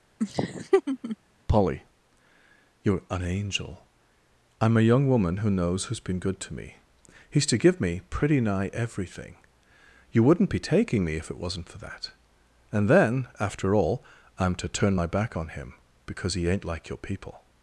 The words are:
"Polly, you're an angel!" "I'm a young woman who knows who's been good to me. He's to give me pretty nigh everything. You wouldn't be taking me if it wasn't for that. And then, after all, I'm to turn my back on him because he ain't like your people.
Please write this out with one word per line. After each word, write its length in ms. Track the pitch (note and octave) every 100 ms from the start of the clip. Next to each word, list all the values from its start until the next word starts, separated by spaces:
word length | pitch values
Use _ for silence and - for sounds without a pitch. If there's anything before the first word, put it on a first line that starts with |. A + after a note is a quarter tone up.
| _ _ G#3+ - - - - G4 - C4+ A#3 G#3+ _ _ -
"Polly, 380 | A2 F#2 C2+ _ _ _ _ _ _ _ _ _ _
you're 220 | A2 F#2 _
an 140 | F#2
angel!" 640 | F2+ F#2+ G2+ - - - _ _ _ _ _ _ _ _
"I'm 160 | A2+ A2+
a 120 | A2+
young 180 | B2 C#3
woman 380 | B2 F2+ G2
who 80 | G#2+
knows 340 | F#2+ F2 F#2
who's 160 | - A2+
been 180 | - F2+
good 220 | F#2+ F#2
to 140 | -
me. 240 | C2 G#1+ - _ _ - - _
He's 160 | D3+ -
to 100 | A2+
give 240 | E3+ F3+
me 180 | F2+ F2 -
pretty 300 | - D3 C#3+
nigh 300 | A2+ F#2+ G2
everything. 640 | - A#2 - F2 - - - _ _ _ _ _ _ _
You 140 | A#2
wouldn't 260 | A#2+ F3 G3
be 100 | F#2+
taking 440 | - E3+ A#3 A2+
me 120 | E2+ D#2
if 140 | -
it 80 | -
wasn't 300 | F2+ F2+ E2+
for 120 | -
that. 320 | - - - _ _ _ _ _ _
And 180 | G#2+ G#2
then, 380 | E3+ - C3 B2+ -
after 340 | G2 - F#2+ G#2
all, 300 | E2 A#2+ - - _ -
I'm 180 | F#2 F2+
to 140 | E2+
turn 260 | - G#2
my 140 | F#2+ E2
back 320 | G2 A2+ F2+
on 100 | D#2+
him 280 | - B1+ - _ _ -
because 280 | - F#2+
he 140 | F2+ E2+
ain't 160 | F#2+
like 240 | E2+ D#2+ -
your 100 | -
people. 460 | - G2 - - _ _